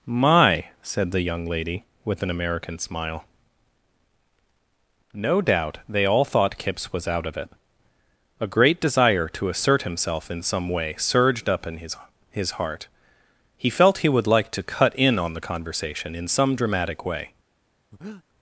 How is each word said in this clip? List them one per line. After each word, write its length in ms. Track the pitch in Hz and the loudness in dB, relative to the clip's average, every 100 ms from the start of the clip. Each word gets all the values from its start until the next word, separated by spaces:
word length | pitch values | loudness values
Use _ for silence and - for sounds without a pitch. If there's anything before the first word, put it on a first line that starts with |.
| - | -4
"My!" 580 | 120 135 170 123 82 - _ | 2 6 8 6 4 -4 _
said 300 | - - 90 | -6 -2 0
the 100 | 92 | 0
young 240 | 87 85 | 0 -4
lady, 400 | 85 82 80 87 _ _ | -2 -4 -4 -8 _ _
with 200 | 110 98 | -4 -2
an 80 | 92 | -2
American 480 | 85 87 85 - 82 | -2 -2 -4 -6 -10
smile. 460 | - 85 80 80 - _ _ _ _ _ _ _ _ _ _ _ _ _ _ _ _ _ _ | -8 -6 -6 -8 -12 _ _ _ _ _ _ _ _ _ _ _ _ _ _ _ _ _ _
No 300 | 104 113 190 | -6 0 2
doubt 340 | 165 90 76 - - | 2 2 0 -8 -4
they 200 | 101 98 | 0 4
all 180 | 110 | 4
thought 320 | 143 120 98 - | 4 2 2 0
Kipps 340 | - 90 - | -6 -6 -6
was 160 | 87 87 | -6 -2
out 200 | 85 85 | -4 -4
of 100 | 73 | -8
it. 140 | 73 _ _ _ _ _ _ _ _ _ | -10 _ _ _ _ _ _ _ _ _
A 80 | 107 | -2
great 340 | 120 131 170 | 4 4 4
desire 460 | 156 131 120 95 80 | 0 4 4 4 -2
to 200 | - 95 | -4 -4
assert 340 | - - 139 | 0 2 2
himself 480 | - 85 - 80 - | 0 -6 -4 -6 -6
in 100 | 85 | -8
some 280 | 82 95 90 | -4 -4 -2
way 260 | 87 78 - | -4 -4 -6
surged 500 | - 127 127 120 - | 0 2 2 0 -2
up 200 | 92 85 | -2 -4
in 100 | 80 | -10
his 180 | 82 - - _ _ | -12 -14 -16 _ _
his 200 | - 92 | -6 -6
heart. 360 | - 82 78 - _ _ _ _ _ _ | -4 -6 -8 -16 _ _ _ _ _ _
He 140 | _ 127 | _ -4
felt 300 | - 185 190 | 4 4 4
he 100 | 160 | 2
would 160 | 131 | 2
like 240 | 104 113 101 | 4 2 2
to 100 | - | -8
cut 320 | - - 131 | -8 2 2
in 240 | - 135 110 | 4 2 2
on 160 | 85 | -2
the 120 | 80 - | -6 -6
conversation 680 | 85 82 80 78 76 82 | -6 -6 -6 -6 -8 -8
in 120 | 82 87 | -8 -4
some 280 | - 135 | 0 0
dramatic 500 | 127 113 95 85 78 | 2 0 0 -2 -6
way. 300 | 92 78 71 _ _ _ _ _ _ 101 196 202 _ _ | -6 -6 -8 _ _ _ _ _ _ -18 -16 -16 _ _